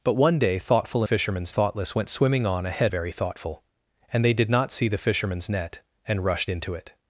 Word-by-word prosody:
But - - +2
one 155 +5 +4
day 95 -8 +2
Thoughtful 115 +4 +1
fisherman's 100 -5 0
Thoughtless 105 -2 -1
went 110 -2 0
swimming 135 -4 +3
on 90 -1 -2
ahead 105 +4 0
Very 85 -2 -4
Thoughtful - - -7 0.5
and 120 - +2
they 120 0 +5
did 115 -1 +1
not 125 +2 +2
see 120 - +2
the 105 -2 -1
fisherman's 95 -4 -1
net 95 -5 -5 0.3
and 100 -4 -1
rushed 95 0 0
into 85 -3 -5
it. - - -13
105 Hz, 205 wpm, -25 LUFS, 90-120 Hz, 0.5 s, they